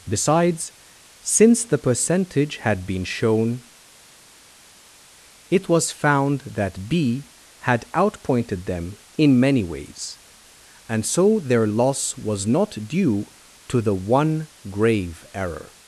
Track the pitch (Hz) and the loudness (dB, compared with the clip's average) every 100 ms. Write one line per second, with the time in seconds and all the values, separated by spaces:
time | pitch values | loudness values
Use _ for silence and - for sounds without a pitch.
0 | - 104 - 160 175 165 - - - - | -4 -2 2 2 2 -2 -10 -14 -20 -20
1 | - - - - 220 233 - 147 135 120 | -20 -14 -2 6 6 6 2 -2 0 0
2 | - 180 185 139 147 - 113 101 92 92 | 0 0 0 -2 -2 -2 -2 -2 -2 -6
3 | 90 - 117 110 113 123 - - - - | -4 -2 0 2 0 -2 -10 -20 -20 -20
4 | - - - - - - - - - - | -20 -20 -20 -20 -20 -20 -20 -20 -20 -20
5 | - - - - - 190 190 165 - - | -20 -20 -20 -20 -2 -2 2 0 0 -2
6 | 147 143 139 139 110 - 95 95 101 170 | 2 2 2 -2 -4 -4 -4 -4 -4 0
7 | 131 123 143 - - - - 120 - 156 | 0 -2 -8 -20 -20 -8 -2 -2 -2 -2
8 | 202 - - 123 113 92 92 90 87 101 | -2 -2 -2 -2 -2 -6 -6 -6 -8 -12
9 | - - 151 123 135 135 90 71 - - | -10 2 4 6 4 2 -2 -8 -12 -14
10 | - - - - - - - - - 110 | -14 -16 -20 -20 -20 -20 -20 -20 -6 -4
11 | 107 - 196 220 139 120 110 107 127 139 | 0 2 4 2 2 2 2 2 0 0
12 | - - 101 104 98 143 208 - 107 170 | -6 -6 -6 -4 0 0 0 -4 -6 0
13 | 175 101 - - - - - 123 107 95 | 0 0 -4 -16 -20 -20 -4 -2 0 -2
14 | 95 131 156 156 156 - 101 101 113 107 | 0 2 2 -2 -6 -16 -12 0 0 2
15 | 90 82 - 101 92 76 - - | -2 -10 -14 -8 -8 -8 -16 -20